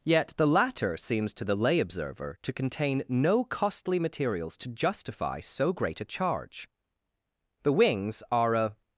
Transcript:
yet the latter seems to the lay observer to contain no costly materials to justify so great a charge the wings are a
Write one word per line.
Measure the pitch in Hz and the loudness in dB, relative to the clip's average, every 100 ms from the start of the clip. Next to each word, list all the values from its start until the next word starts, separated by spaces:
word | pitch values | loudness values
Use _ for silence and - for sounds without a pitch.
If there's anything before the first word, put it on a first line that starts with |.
yet | - 160 - - | 4 2 2 2
the | 151 | 4
latter | 165 254 - 101 82 | 4 2 0 -2 -2
seems | - 113 107 | -2 0 0
to | - | -4
the | 98 101 | -2 2
lay | 120 170 | 2 2
observer | 92 90 73 67 73 - | 0 -4 -6 -6 -10 -6
to | - | -6
contain | - 131 - 147 135 - | -2 -4 -2 -2 -2 0
no | 123 151 226 | 2 4 2
costly | 247 - 208 - - 180 | 0 -2 -2 0 -2 0
materials | 165 - 131 92 82 - | 0 -2 -2 -2 -4 -8
to | 127 | -10
justify | 117 165 208 - - 71 71 | -2 -2 -2 -8 -4 -4 -4
so | - - 143 | -6 0 0
great | 185 98 80 | 2 -2 -2
a | |
charge | 104 - 185 101 60 - - _ _ _ _ _ _ _ _ _ | -10 -4 -2 -2 -8 -16 -18 _ _ _ _ _ _ _ _ _
the | 147 | 0
wings | 147 226 107 101 - - | 4 4 4 -2 -6 -2
are | 120 117 | 0 2
a | 113 110 107 _ | 2 0 -4 _